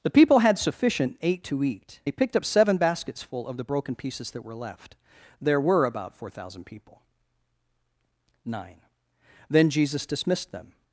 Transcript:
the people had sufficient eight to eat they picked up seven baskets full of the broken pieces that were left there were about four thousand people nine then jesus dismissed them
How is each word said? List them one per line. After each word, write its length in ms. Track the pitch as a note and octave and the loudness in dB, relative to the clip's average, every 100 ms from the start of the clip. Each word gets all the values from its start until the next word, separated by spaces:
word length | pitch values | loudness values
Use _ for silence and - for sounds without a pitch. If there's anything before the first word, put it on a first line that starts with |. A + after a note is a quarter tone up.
the 60 | D#3 | 4
people 300 | C#4 D#4 C4+ | 6 8 8
had 180 | A3 G3 | 6 2
sufficient 600 | - - B3 - C3 - | -2 0 -2 0 -4 -2
eight 220 | E3 F3+ | -2 -2
to 180 | - C#3 | -4 -2
eat 360 | C#3 G2 - - - | -2 -4 -12 -10 -10
they 60 | |
picked 240 | - C4 A3 | -2 0 0
up 100 | - | 0
seven 320 | G#3+ G#3+ F#3+ | 4 4 4
baskets 440 | E3+ E3+ - - | 0 -2 -10 -14
full 260 | - B2+ A#2+ | -10 -10 -8
of 100 | B2+ | -10
the 60 | |
broken 320 | B2 C#3+ C#3 A#2+ | -4 -4 -4 -8
pieces 360 | C3 - B2 | -8 -10 -12
that 140 | B2 A2 | -12 -14
were 100 | A2+ | -12
left 400 | A#2 F#2 - _ _ - - _ | -12 -14 -20 _ _ -20 -20 _
there 180 | D3 D3 | 0 2
were 240 | D3 F#3 | 4 4
about 320 | B2+ A2 F#2 _ | 2 -2 -12 _
four 140 | G#2 | -14
thousand 360 | G#2 F#2 F#2+ F2+ | -12 -14 -14 -16
people 360 | G#2+ _ _ _ _ _ _ _ _ _ _ _ _ _ _ _ _ A#2 | -20 _ _ _ _ _ _ _ _ _ _ _ _ _ _ _ _ -10
nine 360 | A2 F2+ E2+ _ _ _ _ _ - _ | -10 -10 -20 _ _ _ _ _ -20 _
then 200 | D#3 D#3+ | 4 4
jesus 360 | D3+ C#3+ C#3+ - | 2 0 -2 -6
dismissed 460 | C#3+ - F3+ - | -6 -2 -4 -4
them 220 | F#2 E2+ _ _ | -16 -18 _ _